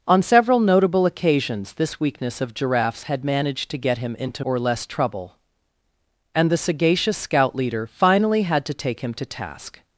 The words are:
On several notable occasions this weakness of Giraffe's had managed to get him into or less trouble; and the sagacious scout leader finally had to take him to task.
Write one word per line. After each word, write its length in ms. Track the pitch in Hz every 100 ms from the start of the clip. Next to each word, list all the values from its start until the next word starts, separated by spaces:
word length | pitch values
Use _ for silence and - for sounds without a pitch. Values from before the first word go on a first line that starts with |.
| -
On 140 | 185
several 380 | 185 233 233 247
notable 460 | 208 190 190 185
occasions 680 | 180 - 175 147 - 107 98
this 260 | - 156 -
weakness 420 | 151 - 123 -
of 120 | 127
Giraffe's 500 | 110 135 123 113 -
had 220 | - 139
managed 440 | 143 139 143 135 -
to 60 | 139
get 200 | 127 120
him 180 | 120
into 300 | 117 127 -
or 160 | 135 127
less 260 | 123 - -
trouble; 500 | - 131 98 90 _ _ _ _ _ _ _ _ _ _
and 160 | 160 165
the 80 | 165
sagacious 600 | - 147 165 175 - -
scout 380 | - 143 135 127
leader 300 | 127 110 113
finally 560 | _ 185 196 214 214
had 220 | 185 151 135
to 80 |
take 280 | 147 135 117
him 120 | 120
to 120 | 117 -
task. 540 | - 87 67 - - _